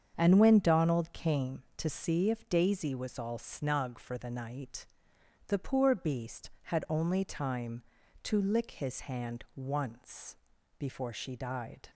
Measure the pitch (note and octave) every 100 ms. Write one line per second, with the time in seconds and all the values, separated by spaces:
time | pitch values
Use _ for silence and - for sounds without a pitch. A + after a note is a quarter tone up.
0 | _ - E3+ F#3+ A3 G#3+ F3+ D#3+ E3 E3+
1 | E3 - E3 D3 C3 C3+ - - D#3+ -
2 | - E3 G3 A3+ - E3+ F#3 G3+ D3+ C3
3 | B2+ - A#2 A#2+ - - D3 D3 B2+ A#2+
4 | - B2 B2 B2 A#2 B2+ C3+ - - _
5 | _ _ _ _ - G3 - C4+ C4+ A#3
6 | D#3+ C3 A#2 - - - - E3 - D#3+
7 | E3 F#3 F#3+ - C#3 B2 A#2 A#2 - _
8 | _ - - G#3 G3 A3 A#3 - C3+ -
9 | - B2+ A#2+ A#2+ - - C3 C#3+ C3 A#2
10 | - - - - _ _ _ _ C3+ -
11 | B2 A2 - B2+ B2+ B2+ A#2+ C3+ -